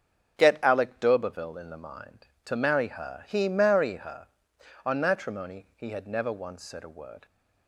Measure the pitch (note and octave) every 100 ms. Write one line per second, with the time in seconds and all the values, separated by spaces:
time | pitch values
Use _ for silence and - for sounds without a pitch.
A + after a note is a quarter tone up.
0 | _ _ _ - D3+ D3 C#3+ C3 B2 _
1 | A#2 B2 G#2+ - E2 E2 E2+ D#2+ D#2+ C#2
2 | - - _ _ - A#2+ C#3 D3 A2+ -
3 | C#2+ C2 - G#3 G3 F#3+ G#3 G3 C3+ F2+
4 | D#2+ D#2+ E2+ _ _ _ - - B2+ C3+
5 | D#3+ F#3+ - G2+ F#2 F#2+ _ _ A#2 G#2
6 | G2+ A2 A#2 G#2 F2+ F2+ - E2+ E2 D#2+
7 | C2+ G#1 _ _ _ _